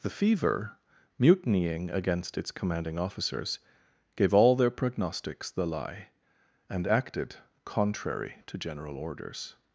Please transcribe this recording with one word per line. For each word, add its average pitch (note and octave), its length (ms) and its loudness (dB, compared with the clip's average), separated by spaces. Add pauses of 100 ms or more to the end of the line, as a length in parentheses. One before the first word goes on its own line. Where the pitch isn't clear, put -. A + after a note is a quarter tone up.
The G2+ 80 -2
fever, C3 600 0 (480)
mutinying F2+ 720 4
against F2+ 440 -2
its - 140 -4
commanding E2 480 -2
officers, - 600 -4 (560)
gave G2 180 4
all A#2 220 8
their B2 160 2
prognostics G2+ 800 -6
the F2 160 -2
lie, D#2+ 440 -6 (580)
and F#2 180 -2
acted G2+ 520 0 (280)
contrary D2+ 840 -2
to - 100 -10
general D2 400 -8
orders. - 580 -8 (200)